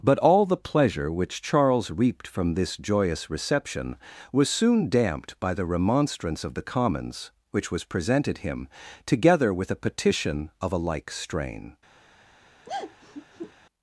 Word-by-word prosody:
But 135 +1 +6
all 195 +5 +7
the 180 -1 +2
pleasure 95 - +1
which 90 +2 -4
Charles 130 - +3
reaped 120 +1 0
from 85 -3 -2
this 95 -1 -2
joyous 100 -6 -1
reception, 65 -1 -3 0.4
was 140 +1 +4
soon 230 -2 +3
damped 120 - 0
by 95 -1 -2
the 95 0 -3
remonstrance 90 - 0
of - - -8
the - - -6
commons, - - -3 0.2
which - - -3
was - - -3
presented 135 +3 -1
him, 65 - -7 0.4
together 165 - +5
with 95 +1 -4
a - - -2
petition 75 +1 -1
of 95 0 -3
a 95 - 0
like 85 -4 -4
strain. - - -7
100 Hz, 140 wpm, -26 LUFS, 85-140 Hz, 0.4 s, all